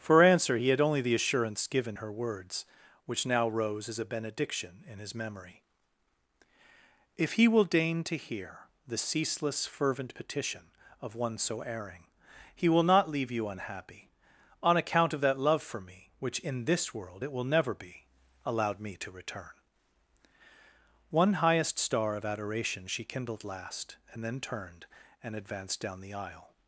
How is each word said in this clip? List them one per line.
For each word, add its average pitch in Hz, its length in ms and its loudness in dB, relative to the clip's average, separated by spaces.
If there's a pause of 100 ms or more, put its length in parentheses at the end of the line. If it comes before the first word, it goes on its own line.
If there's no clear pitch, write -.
For 160 220 8
answer 175 340 6
he 123 120 2
had 131 120 4
only 151 180 2
the 123 140 2
assurance 113 540 0
given 117 300 -2
her 107 160 -8
words, 104 520 -6 (420)
which 123 200 -2
now 120 220 4
rose 107 400 -2
as 110 100 -6
a 110 60 -2
benediction 110 840 -6
in 104 140 -14
his 107 160 -10
memory: 98 480 -10 (1500)
"If 160 160 0
He 233 160 8
will 220 160 8
deign 165 400 2
to 165 120 -4
hear - 520 -10 (180)
the 117 100 -4
ceaseless, - 720 -2
fervent 131 480 -2
petition - 560 -8 (300)
of 110 160 -10
one 113 220 -2
so 117 240 -4
erring, 104 420 -10 (500)
He 175 140 2
will 165 160 6
not 185 260 6
leave 135 220 -2
you 113 160 0
unhappy 95 640 -10 (500)
on 175 140 6
account 165 360 2
of 143 100 -4
that 135 180 2
love 147 220 4
for - 180 -10
me 92 400 -20
which 127 180 -4
in 127 280 -4
this - 280 0
world 92 300 -8
it 143 100 -6
will 127 120 -2
never 135 280 2
be 90 320 -14 (400)
allowed 110 360 0
me 104 160 -8
to - 140 -12
return." 92 420 -12 (1600)
One 170 320 4
highest 165 380 4
star 110 360 0
of 104 120 -6
adoration 104 600 -4
she 107 180 -6
kindled 117 380 -6
last, 95 540 -10 (160)
and 113 100 -8
then 117 160 -4
turned 92 460 -8 (380)
and 110 120 -8
advanced 98 460 -8
down 95 200 -6
the 98 120 -12
aisle. 95 400 -10 (140)